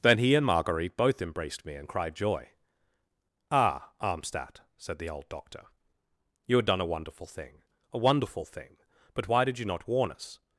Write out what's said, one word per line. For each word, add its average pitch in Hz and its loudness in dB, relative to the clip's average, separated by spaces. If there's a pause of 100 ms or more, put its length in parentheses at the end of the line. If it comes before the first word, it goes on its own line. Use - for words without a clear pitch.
Then 117 8
he 127 6
and 147 2
Marguerite 85 0
both 127 2
embraced 82 -8
me 73 -10
and 71 -14
cried 82 -6
joy. 95 -2 (1000)
"Ah, 110 2
Armstadt," 82 -6 (160)
said - -10
the 82 -8
old 73 -12
doctor, - -14 (800)
"you 123 4
had 113 4
done 95 2
a 90 0
wonderful 80 -8
thing, - -16 (300)
a 127 -6
wonderful 120 2
thing, - -16 (360)
but - -6
why 120 2
did 127 -2
you 120 -6
not 92 -6
warn 117 0
us?" - -16 (200)